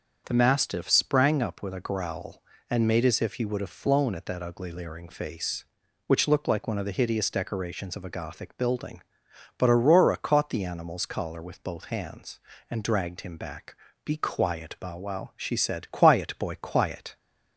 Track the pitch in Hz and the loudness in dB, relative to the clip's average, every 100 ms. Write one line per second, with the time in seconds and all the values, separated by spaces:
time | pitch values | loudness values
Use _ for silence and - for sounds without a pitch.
0 | _ _ - 123 123 135 - 90 - - | _ _ -2 4 4 4 0 -4 0 0
1 | - 135 139 151 104 - 98 92 - 95 | 2 4 4 2 -2 -4 -8 -8 -4 -2
2 | 87 82 85 - _ - _ 120 113 113 | -2 -6 -10 -14 _ -20 _ 2 4 4
3 | 123 - 113 - 107 104 98 - 139 139 | 4 2 -2 -2 -4 -2 -4 -4 0 2
4 | 135 87 - 90 87 87 90 87 82 80 | 2 -2 -6 -6 -8 -8 -8 -6 -8 -10
5 | 85 - 82 85 - - _ _ _ _ | -14 -8 -8 -6 -8 -8 _ _ _ _
6 | - 139 - 147 - 107 - 104 101 98 | 0 2 4 0 2 -2 0 -2 -2 0
7 | 120 110 - 101 92 98 90 87 95 95 | 0 0 0 -4 -4 -4 -4 -6 -8 -8
8 | 90 92 80 - 92 - 123 123 - 104 | -8 -8 -8 -10 -16 -4 -2 -2 -6 -12
9 | _ _ _ - - _ 123 120 127 175 | _ _ _ -20 -20 _ 4 6 8 8
10 | 139 90 - 147 - 113 92 87 85 90 | 6 2 2 2 2 -4 -4 -4 -8 -8
11 | - - 82 82 87 - - 85 - 113 | -6 -4 -4 -6 -10 -8 -8 -8 -6 -6
12 | 85 - - - _ - _ 117 104 104 | -6 -12 -16 -18 _ -20 _ -4 0 0
13 | 87 87 90 82 80 71 - - - _ | 0 -6 -10 -10 -10 -10 -16 -20 -20 _
14 | - 151 - - 92 82 80 - 90 87 | -6 -4 -2 0 0 0 -8 -10 -10 -8
15 | 101 95 120 - - 117 - 85 - - | -6 -6 -8 -10 -4 -2 -2 -4 -8 6
16 | 160 117 82 - 90 85 - 131 90 78 | 8 8 0 -6 -6 -4 -2 0 0 -4
17 | - - _ _ _ | -14 -18 _ _ _